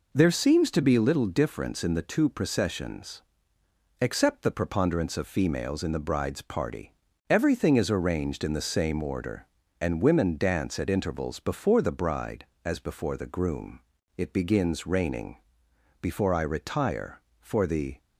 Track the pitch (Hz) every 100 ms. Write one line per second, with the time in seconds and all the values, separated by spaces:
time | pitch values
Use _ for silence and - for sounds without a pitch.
0 | _ 131 170 - 277 339 311 175 135 120
1 | 110 165 107 90 151 - 64 - 87 82
2 | - - 151 - 95 - 98 - 60 50
3 | - - _ _ _ _ _ _ _ _
4 | 127 - 285 285 - - 92 101 90 85
5 | 80 - 76 - 92 65 62 76 85 80
6 | 76 76 69 69 - - 60 53 - _
7 | _ _ _ 202 294 247 175 131 101 101
8 | 87 80 71 69 78 76 - 101 80 78
9 | 73 65 60 55 - _ _ _ 85 82
10 | 120 170 95 76 95 87 64 - 80 95
11 | 90 67 64 - - - - 233 123 71
12 | 85 69 57 58 - _ 85 85 80 -
13 | 78 65 64 - 90 65 50 64 _ _
14 | _ - 90 98 87 107 87 78 78 92
15 | 82 60 50 - _ _ _ _ _ _
16 | 90 - 98 87 78 78 - 151 127 60
17 | 50 - _ _ - 113 87 80 69 67
18 | _